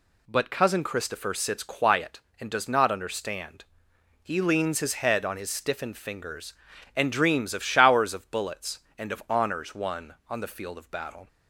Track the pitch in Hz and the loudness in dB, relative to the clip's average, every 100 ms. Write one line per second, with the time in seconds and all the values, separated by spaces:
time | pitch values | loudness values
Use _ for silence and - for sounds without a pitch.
0 | _ _ - 120 - - 185 185 147 123 | _ _ -2 -2 -2 2 2 4 -2 -4
1 | - - 104 92 - 104 - - 113 95 | -4 -6 -6 -4 -4 -6 -8 2 4 4
2 | 80 - _ _ 117 107 101 131 127 101 | 0 -16 _ _ -6 -6 0 2 4 2
3 | 90 - - 101 82 - - _ _ _ | -4 -6 -6 -8 -10 -16 -20 _ _ _
4 | _ _ - 175 180 160 160 151 143 - | _ _ -4 0 4 4 2 0 -2 0
5 | 127 104 95 98 98 - - 139 120 104 | 2 2 0 -6 -6 -4 -4 -4 -6 -8
6 | - 101 87 78 - - _ - - - | -10 -10 -10 -12 -14 -18 _ -20 -6 -2
7 | 139 120 165 147 104 98 - 135 131 123 | 0 2 4 4 0 -4 2 8 8 8
8 | 104 92 _ 113 95 80 - - _ - | 4 -4 _ -4 -4 -6 -10 -12 _ -12
9 | 110 95 - 113 113 87 78 101 98 85 | -8 -8 -2 0 0 -2 -8 -6 -6 -6
10 | 78 - _ 117 101 - 90 85 82 85 | -10 -20 _ -8 -8 -10 -10 -10 -10 -10
11 | 80 87 95 _ | -10 -14 -20 _